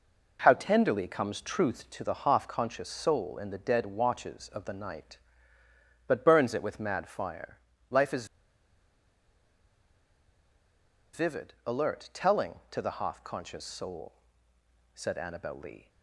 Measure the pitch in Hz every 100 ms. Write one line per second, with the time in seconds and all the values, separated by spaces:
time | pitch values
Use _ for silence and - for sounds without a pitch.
0 | _ _ _ - 151 127 - 220 202 101
1 | 90 - 104 101 - - 151 - - -
2 | - 95 147 123 - - 117 - 90 -
3 | - 143 87 60 101 98 - 117 104 101
4 | 123 117 87 - - - 95 98 101 80
5 | - - _ _ _ _ _ _ _ _
6 | - 127 - 160 123 107 98 - 107 92
7 | 80 - 95 82 - - _ _ _ 127
8 | 143 135 110 _ _ _ _ _ _ _
9 | _ _ _ _ _ _ _ _ _ _
10 | _ _ _ _ _ _ _ _ _ _
11 | _ - 165 127 - _ - 123 147 -
12 | - - 185 202 92 - _ - 98 -
13 | 95 - - 98 85 80 - - 92 85
14 | 58 _ _ _ _ _ _ _ _ -
15 | - 80 87 87 76 69 73 53 _ _